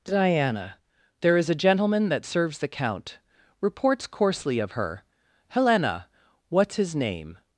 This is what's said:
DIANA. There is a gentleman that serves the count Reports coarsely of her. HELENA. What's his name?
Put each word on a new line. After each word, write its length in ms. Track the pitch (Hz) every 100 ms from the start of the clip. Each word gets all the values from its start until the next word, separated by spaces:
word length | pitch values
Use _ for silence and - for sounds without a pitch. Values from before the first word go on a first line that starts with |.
DIANA. 720 | - 196 185 165 135 107 92 - _ _ _ _
There 160 | 175 175
is 140 | 165
a 40 |
gentleman 540 | 160 190 190 208 208 208
that 160 | 135
serves 320 | - 175 170 147
the 100 | 143
count 520 | - 127 92 - - _ _ _ _
Reports 460 | 202 - 262 269 -
coarsely 500 | - 196 185 143 120
of 160 | 104
her. 320 | 120 92 87 _ _ _ _ _
HELENA. 580 | 254 254 220 131 85 - _ _ _ _
What's 280 | 180 202 -
his 180 | 185
name? 440 | 156 117 85 78 85 _